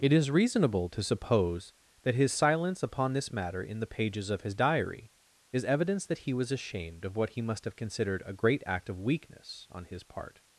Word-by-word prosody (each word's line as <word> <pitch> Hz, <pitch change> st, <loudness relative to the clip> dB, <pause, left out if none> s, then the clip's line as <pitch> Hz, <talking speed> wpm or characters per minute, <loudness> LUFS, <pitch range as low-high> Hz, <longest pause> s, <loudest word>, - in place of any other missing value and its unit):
It 140 Hz, 0 st, +5 dB
is 155 Hz, -3 st, +6 dB
reasonable 165 Hz, -, +4 dB
to 105 Hz, +3 st, -5 dB
suppose 95 Hz, -4 st, +1 dB, 0.3 s
that 125 Hz, -1 st, +1 dB
his 135 Hz, 0 st, +4 dB
silence 165 Hz, +5 st, +3 dB
upon 130 Hz, -1 st, -1 dB
this 135 Hz, 0 st, -2 dB
matter 90 Hz, -4 st, -4 dB
in 105 Hz, +4 st, -8 dB
the -, -, -1 dB
pages 105 Hz, -2 st, -3 dB
of 100 Hz, -4 st, -1 dB
his 100 Hz, -1 st, -5 dB
diary -, -, +1 dB, 0.4 s
is 125 Hz, 0 st, +1 dB
evidence 175 Hz, +9 st, +1 dB
that 165 Hz, -2 st, -2 dB
he 135 Hz, -, -3 dB
was 125 Hz, +1 st, -1 dB
ashamed 85 Hz, -10 st, -6 dB
of 95 Hz, +1 st, -7 dB
what 110 Hz, 0 st, 0 dB
he 120 Hz, -, -6 dB
must 110 Hz, -3 st, -4 dB
have -, -, -6 dB
considered 105 Hz, -4 st, -3 dB
a 95 Hz, -, -9 dB
great 115 Hz, +8 st, +3 dB
act 90 Hz, -1 st, -3 dB
of 95 Hz, -1 st, -8 dB
weakness 145 Hz, +8 st, -4 dB
on 90 Hz, -, -12 dB
his 90 Hz, +1 st, -13 dB
part. -, -, -13 dB
115 Hz, 210 wpm, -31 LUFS, 95-140 Hz, 0.4 s, is